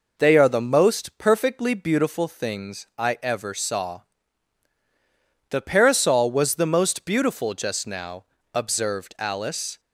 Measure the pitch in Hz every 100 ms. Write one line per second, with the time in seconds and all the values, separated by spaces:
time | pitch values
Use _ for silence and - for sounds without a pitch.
0 | _ _ 151 156 135 120 120 139 196 -
1 | - _ 214 220 262 254 240 214 170 151
2 | 151 - 165 - 120 101 98 101 - -
3 | 117 120 127 113 101 95 - 107 90 90
4 | _ _ _ _ _ _ _ _ _ _
5 | _ _ _ _ _ 135 - 190 247 269
6 | 170 123 120 127 143 151 165 165 185 -
7 | - 220 269 - 113 98 104 - 107 95
8 | 87 90 _ _ _ 120 117 - 107 101
9 | - - 107 98 113 165 - - _